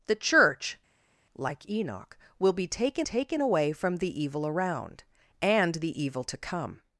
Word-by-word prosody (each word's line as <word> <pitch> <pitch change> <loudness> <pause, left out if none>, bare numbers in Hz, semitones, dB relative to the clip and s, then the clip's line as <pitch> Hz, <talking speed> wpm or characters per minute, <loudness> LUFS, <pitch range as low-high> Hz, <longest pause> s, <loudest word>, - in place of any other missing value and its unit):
The 215 - +3
Church, 325 - +5 0.6
like - - -7
Enoch, 215 +1 -6 0.2
will 190 0 +5
be 185 -1 -3
taken 275 - -1
taken 295 +2 -1
away 155 - +3
from 180 +3 -2
the 175 -4 -3
evil 150 +1 -3
around, 175 +2 -3 0.4
and 190 -3 +4
the 160 -2 -4
evil 130 -3 -4
to - - -7
come. - - -7
185 Hz, 155 wpm, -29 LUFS, 155-220 Hz, 0.6 s, Church